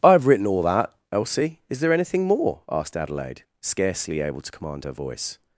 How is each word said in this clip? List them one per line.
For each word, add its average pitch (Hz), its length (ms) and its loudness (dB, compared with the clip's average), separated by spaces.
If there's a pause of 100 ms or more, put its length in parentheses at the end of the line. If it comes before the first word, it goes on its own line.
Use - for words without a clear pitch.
"I 185 100 10
have 151 120 6
written 107 220 4
all 95 160 2
that, 92 300 2 (180)
Elsie; 147 480 -2 (100)
is 131 100 -8
there 160 140 0
anything 180 320 -2
more?" 196 420 0
asked 78 300 -4
Adelaide, 71 460 -6 (180)
scarcely 90 580 -4
able 73 220 -4
to - 100 -14
command 73 340 -12
her 69 100 -8
voice. 65 460 -10 (200)